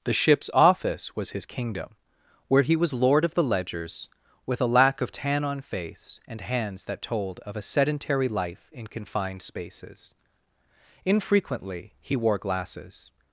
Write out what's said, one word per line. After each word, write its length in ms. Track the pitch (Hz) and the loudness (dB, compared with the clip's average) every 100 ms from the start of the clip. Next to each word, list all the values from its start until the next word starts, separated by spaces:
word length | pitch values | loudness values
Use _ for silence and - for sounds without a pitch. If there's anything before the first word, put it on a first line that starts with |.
The 100 | - | 0
ship's 360 | 113 - 147 - | 0 4 4 4
Office 600 | 123 160 185 104 80 - | 6 6 6 -2 -2 -4
was 160 | - 98 | -4 -6
his 140 | 101 | -6
kingdom, 500 | - - 120 90 - _ _ _ _ _ _ | -6 -6 -6 -6 -8 _ _ _ _ _ _
where 160 | 135 | 4
he 120 | 131 | 4
was 160 | 160 165 | 2 2
Lord 320 | 123 127 147 | 2 4 4
of 120 | 165 | 2
the 80 | - | 0
Ledgers, 640 | 139 98 92 85 82 - - _ _ _ | 2 0 -2 -6 -6 -8 -10 _ _ _
with 140 | - 123 | -6 0
a 60 | |
lack 340 | 120 120 135 - | 4 6 6 2
of 120 | 123 | -6
tan 320 | - 143 147 | -4 -4 -2
on 180 | 147 143 | -2 -6
face 580 | - 98 85 87 - - - | -8 -8 -8 -12 -16 -18 -14
and 140 | 110 | -12
hands 440 | 95 127 107 95 | -4 -4 -4 -8
that 160 | - 98 | -8 -8
told 380 | - 113 98 90 | -4 -4 -4 -8
of 140 | - | -8
a 60 | 104 | -6
sedentary 640 | - 147 139 147 - 135 131 | 0 2 2 0 -2 0 0
life 420 | 104 90 87 _ | 0 -4 -8 _
in 160 | 131 110 | -14 -10
confined 540 | 117 104 104 95 95 | -10 -6 -6 -6 -6
spaces: 760 | - 101 85 - 95 95 - - _ _ _ _ _ _ _ _ | -8 -8 -8 -10 -14 -18 -20 -20 _ _ _ _ _ _ _ _
infrequently 880 | 185 208 - 202 - 127 95 90 101 _ | 0 0 4 2 2 -6 -6 -8 -10 _
he 140 | - | -4
wore 240 | 135 113 101 | 2 2 2
glasses. 720 | 98 92 90 - 85 - - _ _ | 0 -2 -2 -8 -8 -8 -8 _ _